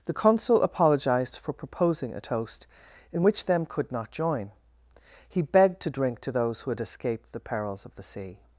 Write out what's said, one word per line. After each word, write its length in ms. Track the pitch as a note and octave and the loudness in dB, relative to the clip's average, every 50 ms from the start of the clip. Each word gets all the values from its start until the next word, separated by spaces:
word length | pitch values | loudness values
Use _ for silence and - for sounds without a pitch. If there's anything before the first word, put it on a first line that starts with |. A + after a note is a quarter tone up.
| _ | _
The 80 | - - | -6 -6
consul 500 | - - G#3+ A3+ A3 - - A#3 - - | 4 4 4 4 4 4 4 4 4 4
apologized 720 | - - - F3 D#3 D3 C3+ - C3+ B2 B2+ C3 - - | 2 2 4 4 6 6 4 4 2 2 2 0 -2 -8
for 160 | - - - C#3 | -10 -10 -10 -10
proposing 600 | - - - - - F3+ E3+ E3 - C#3+ A2+ - | -10 -12 -14 -2 0 0 0 0 -2 -4 -8 -8
a 60 | - | -10
toast 500 | - - B2+ A2+ A#2 - - - - _ - - - - - - - _ | -6 -4 -4 -4 -4 -6 -8 -10 -12 _ -20 -20 -20 -20 -20 -20 -20 _
in 120 | - E3+ | -2 2
which 240 | F3 G3+ G#3+ - - | 2 2 2 2 0
them 180 | - F3+ E3+ D#3+ | 0 0 0 0
could 260 | - - - C3 - | -2 -4 -6 -4 -4
not 220 | B2+ A#2 A2+ - | -6 -8 -8 -8
join. 400 | - - D#3+ E3 D#3 A#2+ G2+ G2 - _ _ _ _ _ _ _ - - _ - - - - _ | -6 -4 -2 -2 -2 -4 -6 -10 -14 _ _ _ _ _ _ _ -20 -20 _ -20 -20 -20 -20 _
He 120 | - F3+ | -2 -2
begged 400 | D#3 - - F#3+ F#3+ F#3+ F3+ - | -2 4 6 6 6 6 4 -2
to 80 | - D#3+ | -6 -4
drink 300 | C3 C3+ C3+ B2+ A#2+ - | -2 0 -2 -2 -2 -4
to 120 | - C#3 B2 | -8 -4 -2
those 280 | B2+ A#2 A#2 A#2 - | 0 0 0 -2 -4
who 100 | - C3 | -4 -4
had 100 | A#2 G#2 | -4 -4
escaped 500 | A#2 - - - - B2 A2+ A2 _ _ | -4 -8 -8 -4 -4 -4 -4 -4 _ _
the 80 | - A#2 | -14 -14
perils 460 | _ - B2 A2 G#2+ G#2 G2 G2 - | _ -6 -6 -4 -4 -4 -6 -8 -12
of 100 | - _ | -16 _
the 80 | - - | -14 -12
sea. 380 | - - - G2 F#2 F#2+ - _ _ _ | -10 -10 -10 -10 -12 -14 -18 _ _ _